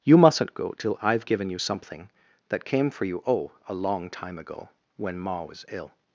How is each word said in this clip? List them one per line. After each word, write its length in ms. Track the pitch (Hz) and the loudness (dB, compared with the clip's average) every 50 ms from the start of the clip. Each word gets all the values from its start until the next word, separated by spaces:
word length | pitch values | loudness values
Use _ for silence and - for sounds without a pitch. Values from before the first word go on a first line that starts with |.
| _ | _
'You 140 | 131 151 | 10 10
mustn't 380 | 165 170 160 - - 113 - _ | 10 10 8 8 4 -4 -4 _
go 180 | - - 92 - | -6 -6 -6 -6
till 200 | - - 110 104 - | -4 -4 -4 -4 0
I've 240 | - 107 113 113 - | 0 0 0 0 0
given 240 | - 113 98 101 92 | -2 -2 -2 -2 -6
you 100 | 90 | -6
something 520 | 90 - - 101 95 - - 78 76 87 - _ _ _ _ _ _ _ | -6 -4 -6 -6 -6 -8 -14 -18 -18 -18 -20 _ _ _ _ _ _ _
that 160 | _ - - - | _ -6 -6 -4
came 260 | - 135 135 139 143 | 0 0 0 0 0
for 140 | - - 101 | -2 -4 -4
you 200 | 95 90 85 - | -4 -4 -4 -2
oh, 280 | 120 127 98 73 - _ _ _ | -2 -2 -2 -2 -8 _ _ _
a 80 | - 101 | -10 -8
long 360 | 90 95 95 101 90 87 90 | -4 -4 -4 -4 -4 -6 -10
time 280 | - - - 90 90 | -12 -12 -12 -12 -12
ago, 320 | 82 78 78 78 78 85 - _ _ _ _ _ | -12 -14 -14 -14 -16 -16 -18 _ _ _ _ _
when 200 | - 107 95 90 | -10 -8 -8 -8
ma 240 | 90 90 98 92 87 | -8 -8 -6 -6 -8
was 220 | 80 76 - - - - | -8 -12 -14 -20 -16 -12
ill. 240 | 107 92 78 69 _ _ _ _ | -12 -12 -12 -14 _ _ _ _